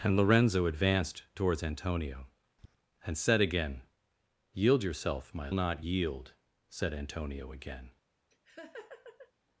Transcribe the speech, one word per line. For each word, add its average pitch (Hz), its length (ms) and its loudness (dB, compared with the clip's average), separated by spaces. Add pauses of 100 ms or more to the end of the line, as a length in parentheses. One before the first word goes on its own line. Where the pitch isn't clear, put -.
And 98 140 4
Lorenzo 101 480 6
advanced 92 580 0 (120)
towards 90 260 0
Antonio, 76 640 -4 (800)
and 85 120 -4
said 113 240 4
again, 78 400 0 (720)
"Yield 117 280 4
yourself, 80 520 -4
my 76 200 -6
not 85 320 0
yield," 82 500 -2 (340)
said 85 240 -4
Antonio 73 600 -8
again. 65 400 -14 (1700)